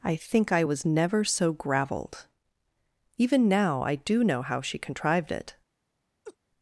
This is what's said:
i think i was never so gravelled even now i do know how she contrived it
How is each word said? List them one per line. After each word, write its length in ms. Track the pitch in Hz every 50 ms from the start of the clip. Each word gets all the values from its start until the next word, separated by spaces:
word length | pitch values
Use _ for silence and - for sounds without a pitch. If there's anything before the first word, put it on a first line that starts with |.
| -
i 120 | - 160
think 360 | 160 - - - 226 214 -
i 120 | 190 170
was 240 | 165 147 147 135 -
never 380 | 165 156 156 165 175 208 214 214
so 280 | - - - 180 165
gravelled 720 | 156 156 - 143 135 135 139 135 107 80 - - - - - _ _ _ _ _ _ _ _ _ _ _ _ _ _ _ _ _ _
even 300 | - 233 247 285 269 240
now 340 | 202 190 202 208 175 143 131 131
i 120 | 131 147
do 280 | 139 _ - 214 240 240
know 180 | 202 139 120
how 200 | 127 139 135 127
she 160 | 127 - -
contrived 520 | - - - 135 - - 151 160 180 156 -
it 260 | - - - - - _ _ _ _ _ _ _ _ _ _ _ _ _ _ 427 _ _ _ _ _ _